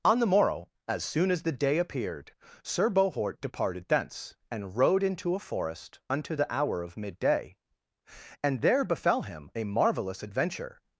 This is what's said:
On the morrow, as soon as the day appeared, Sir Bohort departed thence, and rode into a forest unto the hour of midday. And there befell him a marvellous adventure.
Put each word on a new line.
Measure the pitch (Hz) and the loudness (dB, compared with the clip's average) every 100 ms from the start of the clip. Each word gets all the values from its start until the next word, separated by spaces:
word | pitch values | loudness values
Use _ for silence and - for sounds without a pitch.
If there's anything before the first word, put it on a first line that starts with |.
On | 185 240 | 4 4
the | |
morrow, | 226 196 123 78 87 _ - | 4 6 4 2 -8 _ -4
as | 98 | -4
soon | - 147 185 | -2 0 2
as | 180 | 2
the | 170 | -2
day | 135 139 156 | 0 0 2
appeared, | 175 135 98 78 - _ - - | -2 -4 -4 -6 -12 _ -20 -18
Sir | - - 220 | -6 -2 2
Bohort | 190 190 127 104 - | 2 2 0 -4 -4
departed | - - 104 90 - | -10 -2 -2 -2 0
thence, | 151 90 - - _ _ | 0 0 -12 -16 _ _
and | 113 98 | -8 -6
rode | 101 139 190 | 2 4 4
into | 190 180 175 | 0 -2 -2
a | 190 | -4
forest | - 104 82 82 - - _ | -4 -4 -4 -6 -14 -20 _
unto | 143 - | -4 -2
the | 147 147 | -2 0
hour | 123 143 92 | 0 0 0
of | 87 | -4
midday. | 107 104 87 127 127 58 - _ _ _ _ _ - - - | -6 -8 -2 0 0 -2 -18 _ _ _ _ _ -20 -20 -2
And | 143 131 | -2 2
there | 151 262 | 4 4
befell | 196 170 - 240 | 2 2 2 2
him | 104 80 76 | -2 -10 -8
a | 117 | -6
marvellous | 104 104 202 151 95 95 | -2 2 2 2 -4 -6
adventure. | 101 104 165 - 78 - _ | -4 -2 -2 -4 -10 -12 _